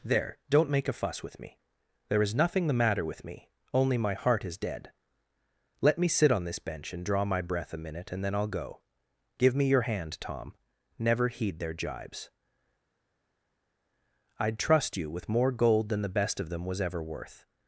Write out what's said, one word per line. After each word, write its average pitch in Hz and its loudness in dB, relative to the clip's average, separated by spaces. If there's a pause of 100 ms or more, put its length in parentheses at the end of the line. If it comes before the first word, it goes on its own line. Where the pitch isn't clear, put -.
"There, 113 -2 (100)
don't 147 4
make 147 2
a 127 0
fuss - -4
with - -12
me. - -14 (500)
There 107 4
is 104 0
nothing 170 2
the 151 4
matter 110 2
with - -6
me - -14 (240)
only 131 4
my 104 0
heart 117 2
is 87 -6
dead. 76 -6 (880)
Let 139 4
me 175 0
sit 151 4
on 104 2
this 87 -6
bench 80 -8
and 87 -6
draw 98 2
my 98 0
breath 87 -4
a 82 -6
minute 80 -8
and 95 -4
then 98 0
I'll 104 0
go. 80 -6 (560)
Give 123 6
me 139 2
your 131 4
hand, 98 -4
Tom. 64 -8 (420)
Never 117 2
heed 98 -4
their 82 -4
jibes. 67 -10 (2000)
I'd 110 -2
trust - 2
you 78 -4
with 85 -6
more 123 2
gold 110 4
than 104 -2
the 98 -2
best 101 -2
of 80 -6
them 85 -4
was 92 -2
ever 87 -2
worth." 78 -10 (220)